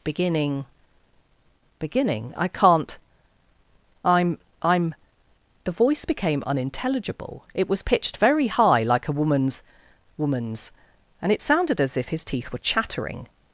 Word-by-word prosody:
Beginning 155 Hz, -4 st, -2 dB, 1.1 s
beginning... 155 Hz, -, -2 dB
I 175 Hz, -, 0 dB
can't 165 Hz, -4 st, +3 dB, 1.1 s
I'm 175 Hz, -2 st, +2 dB, 0.2 s
I'm" 170 Hz, -2 st, +1 dB, 0.7 s
The 185 Hz, -, -3 dB
voice 250 Hz, -, +3 dB
became 160 Hz, -, -2 dB
unintelligible. 140 Hz, -, -5 dB
It 190 Hz, -, -1 dB
was 195 Hz, 0 st, +2 dB
pitched -, -, 0 dB
very 275 Hz, +6 st, +4 dB
high, 215 Hz, -, +4 dB
like 120 Hz, +6 st, 0 dB
a -, -, 0 dB
woman's 140 Hz, -3 st, 0 dB, 0.5 s
woman's, 120 Hz, -7 st, 0 dB, 0.5 s
and -, -, -1 dB
it 210 Hz, -, +2 dB
sounded 295 Hz, -, +4 dB
as 135 Hz, -1 st, +3 dB
if 125 Hz, -1 st, -3 dB
his 160 Hz, 0 st, +2 dB
teeth 125 Hz, -3 st, -6 dB
were -, -, -7 dB
chattering. -, -, -2 dB
160 Hz, 125 wpm, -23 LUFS, 140-205 Hz, 1.1 s, very